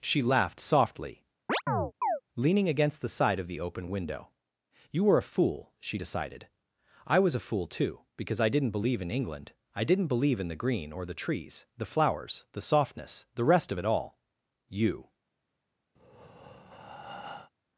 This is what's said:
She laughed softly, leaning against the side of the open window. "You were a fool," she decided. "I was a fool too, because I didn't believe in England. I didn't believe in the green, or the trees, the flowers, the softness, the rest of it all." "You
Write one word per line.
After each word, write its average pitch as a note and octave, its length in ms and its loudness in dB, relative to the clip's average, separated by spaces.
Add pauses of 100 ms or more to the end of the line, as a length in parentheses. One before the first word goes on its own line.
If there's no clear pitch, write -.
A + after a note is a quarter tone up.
She C#3 200 2
laughed A#2 360 2
softly, G#2+ 640 2 (1080)
leaning F3+ 340 2
against D3 320 0
the A#2 80 -2
side G#2 300 2
of F2 80 -6
the E2+ 120 -6
open F2 300 -6
window. F2 420 -6 (600)
"You F3+ 140 0
were F#3+ 120 8
a A#2 60 4
fool," - 560 0
she - 180 -6
decided. D#2+ 540 -4 (580)
"I E3 140 4
was E3+ 160 2
a - 100 -4
fool F#2 220 -2
too, - 360 -4 (120)
because G#2 240 -4
I A2+ 80 4
didn't B2+ 240 2
believe G#2+ 280 0
in F2 120 -4
England. D#2 400 -6 (200)
I G#2 120 -2
didn't F3+ 240 2
believe B2+ 320 2
in F2+ 80 -2
the E2 120 -6
green, G2 320 -2
or F2+ 140 -8
the F2 80 -8
trees, - 500 -4 (140)
the A2+ 80 -4
flowers, A#2+ 680 -2
the G#2 100 -6
softness, - 640 0 (100)
the A#2+ 80 0
rest E3 260 4
of F2+ 100 -2
it F2 60 -4
all." G2 340 -2 (520)
"You G2+ 400 -2 (2750)